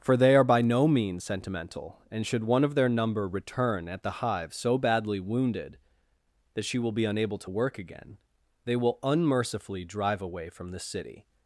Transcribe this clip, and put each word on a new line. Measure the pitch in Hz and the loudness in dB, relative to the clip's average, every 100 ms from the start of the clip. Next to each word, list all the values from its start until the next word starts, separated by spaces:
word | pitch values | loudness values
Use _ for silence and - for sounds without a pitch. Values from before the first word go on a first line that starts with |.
For | - 127 | 2 6
they | 131 | 8
are | 139 | 8
by | 127 120 | 6 4
no | 117 120 156 | 4 4 4
means | 139 101 87 | 4 2 -4
sentimental; | - 95 98 90 85 - 71 - _ | -6 -6 -4 -6 -6 -10 -12 -18 _
and | 110 | -6
should | 107 120 | -2 -2
one | 110 123 | 2 2
of | 147 | 4
their | 143 127 | 2 2
number | 117 113 107 98 | 2 0 -2 -2
return | 95 - - 123 98 85 | -4 -6 -2 -2 -2 -6
at | 92 | -6
the | 101 - | -6 -4
hive | 120 95 82 | -2 -2 -6
so | - 120 131 | -4 0 2
badly | 127 113 107 101 | 2 0 0 -4
wounded | 92 120 127 98 71 - _ _ _ _ _ _ _ | -2 0 0 -2 -8 -16 _ _ _ _ _ _ _
that | - | -8
she | 107 123 | -4 -2
will | 117 | -2
be | 110 | 0
unable | 110 104 110 101 | 0 0 -2 -4
to | - | -6
work | 95 131 - | -2 -2 -4
again, | 87 - - 101 _ _ _ _ 120 | -14 -16 -18 -20 _ _ _ _ -2
they | 120 | 2
will | 120 - | 2 0
unmercifully | 135 156 165 127 117 104 - 95 | 0 2 4 2 0 -6 -6 -8
drive | 90 104 101 101 | -6 -2 0 0
away | 95 87 80 | -4 -8 -10
from | - 87 | -10 -10
the | 90 | -10
city. | - 98 60 - _ _ | -8 -8 -10 -16 _ _